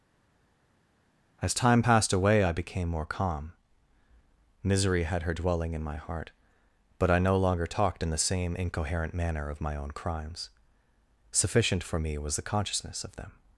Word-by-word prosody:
As 95 - +1
time 120 -2 +6
passed 115 -3 +5
away 100 +2 +5
I 90 -3 +3
became 90 +1 -5
more 80 -2 -4
calm; 85 -3 -4 1.1
misery 95 -2 +2
had 85 0 -3
her 85 -1 -1
dwelling 85 -1 -2
in 80 - -6
my 75 -1 -7
heart, - - -9 0.7
but 90 -1 +3
I 85 - +6
no 95 +1 +4
longer 90 -3 +2
talked 90 +1 -1
in 80 - -2
the 80 - -3
same 90 0 +1
incoherent 85 -2 -4
manner 80 -4 -3
of 75 - -10
my 75 -1 -4
own 70 0 -8
crimes; 80 +1 -7 0.8
sufficient 100 -6 +4
for 85 - -4
me 80 -2 -4
was 75 +1 -2
the - - -7
consciousness 105 -1 -2
of - - -14
them. - - -14
85 Hz, 165 wpm, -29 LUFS, 80-95 Hz, 1.1 s, time